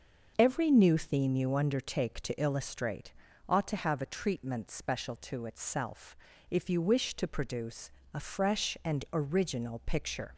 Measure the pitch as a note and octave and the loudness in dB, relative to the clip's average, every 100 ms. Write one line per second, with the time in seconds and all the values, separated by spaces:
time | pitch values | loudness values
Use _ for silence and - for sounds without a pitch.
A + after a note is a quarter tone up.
0 | _ _ - - B3 B3+ D#4+ C4 F#3 D#3+ | _ _ -6 4 4 6 6 8 8 6
1 | - C#3 C3+ C3 C3 C#3 D3 C3+ - - | 2 2 2 2 2 2 2 0 -2 -2
2 | A#2+ - - - D3 C#3 - - A#2+ G2 | -2 -4 -6 -2 0 -2 -6 -6 -4 -4
3 | - - - - - F#3 - G3 E3+ C#3 | -12 -20 -20 -20 0 0 0 -2 0 -2
4 | C3+ - G#3+ F#3+ C3 A#2+ G#2 - - B2+ | -4 -4 -2 -2 -4 -6 -6 -8 -4 -4
5 | - A#2 - C3 A#2 - - - A#2 - | -4 -10 -8 -6 -6 -10 -6 -4 -4 -8
6 | - - - - - F3 - F3 E3+ B3+ | -18 -20 -20 -20 -4 -4 0 0 4 2
7 | - - E3+ - C#3 B2 A2+ - - - | 0 -6 -4 -2 -2 -4 -6 -10 -16 -20
8 | - D3 - - G3 G#3 - - E3 D3 | -12 -10 -8 0 0 2 -2 -4 -2 -2
9 | - E3 C#3+ F3+ F3+ B2+ A#2 A#2 - D3+ | -2 -4 0 0 0 -4 -6 -4 0 0
10 | - - - | 0 -8 -8